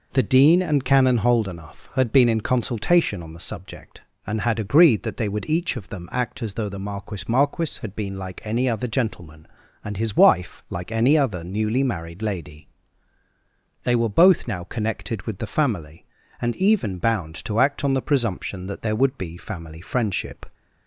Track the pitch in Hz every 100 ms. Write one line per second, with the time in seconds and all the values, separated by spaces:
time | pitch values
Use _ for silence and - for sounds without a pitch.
0 | _ - 107 127 143 175 175 147 - 139
1 | 131 123 113 120 98 85 78 - - -
2 | 123 135 120 113 - 127 - 113 - 175
3 | - 92 80 80 - 90 90 85 78 -
4 | _ _ - 110 123 110 98 143 170 107
5 | 110 - 107 104 98 160 - - - 95
6 | 87 127 120 - 113 104 104 95 101 101
7 | - 104 - 120 143 - 165 - 101 104
8 | 101 95 92 - 107 113 127 110 120 131
9 | 113 - 80 78 78 - _ _ 107 98
10 | 110 101 190 90 - - _ 92 90 113
11 | 120 151 131 90 85 101 107 120 139 87
12 | 82 87 107 95 78 76 - _ _ _
13 | _ _ _ _ _ _ _ _ 123 120
14 | 113 101 185 - - 92 87 - 107 -
15 | - 110 - 98 107 - 143 95 76 80
16 | _ _ _ - 120 117 190 220 107 92
17 | 117 107 80 80 - 107 139 - 139 135
18 | - 139 117 90 - 95 92 98 107 110
19 | 135 - 87 82 - 87 82 80 - 127
20 | 110 - - - - _ _ _